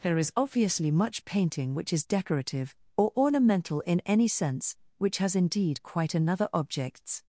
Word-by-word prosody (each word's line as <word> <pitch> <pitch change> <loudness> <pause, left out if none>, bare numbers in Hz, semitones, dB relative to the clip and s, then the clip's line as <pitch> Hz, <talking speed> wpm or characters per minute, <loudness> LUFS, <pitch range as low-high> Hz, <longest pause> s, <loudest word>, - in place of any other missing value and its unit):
There 170 -3 +1
is 160 -1 0
obviously 230 - +1
much 175 +9 0
painting 155 -9 -1
which 165 - -4
is 160 -3 +1
decorative, 145 -9 -2 0.2
or 210 +1 +4
ornamental 235 - +3
in 175 +2 0
any 215 +4 +4
sense, 135 -11 -1 0.2
which 195 -1 0
has 195 0 +1
indeed 175 -5 +1
quite 165 -1 -2
another 180 +6 +1
objects. 135 -5 -4
175 Hz, 155 wpm, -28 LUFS, 155-205 Hz, 0.2 s, or